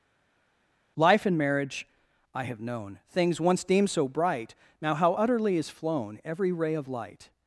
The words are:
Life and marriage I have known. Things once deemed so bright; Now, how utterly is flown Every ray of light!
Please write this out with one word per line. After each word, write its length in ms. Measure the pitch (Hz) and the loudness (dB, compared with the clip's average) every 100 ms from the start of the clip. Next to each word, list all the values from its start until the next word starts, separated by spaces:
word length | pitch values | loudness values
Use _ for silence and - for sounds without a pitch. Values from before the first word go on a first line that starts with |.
| _ _ _ _ _ _ _ _ _ - | _ _ _ _ _ _ _ _ _ 2
Life 280 | 160 208 214 | 6 6 4
and 120 | 170 | 0
marriage 500 | 143 143 139 - - _ _ _ _ | 2 0 -4 -8 -14 _ _ _ _
I 100 | 131 | -10
have 180 | 123 110 | -8 -8
known. 380 | 117 120 101 95 _ | -8 -8 -10 -16 _
Things 280 | 185 175 156 | 0 0 2
once 280 | 165 185 - | 2 2 2
deemed 240 | 190 202 | 2 4
so 180 | - 135 | 2 0
bright; 480 | 135 175 139 113 - _ _ | 0 0 -2 -8 -18 _ _
Now, 140 | 156 | -4
how 220 | 156 175 | 2 2
utterly 440 | 185 226 240 214 175 | 2 0 2 2 0
is 140 | 147 | -2
flown 500 | - 160 156 104 107 | -6 -4 -4 -6 -10
Every 280 | - 165 185 | -10 -2 -2
ray 240 | 175 156 | 0 -2
of 120 | 156 131 | -2 -4
light! 440 | 123 101 - - _ | -8 -10 -16 -20 _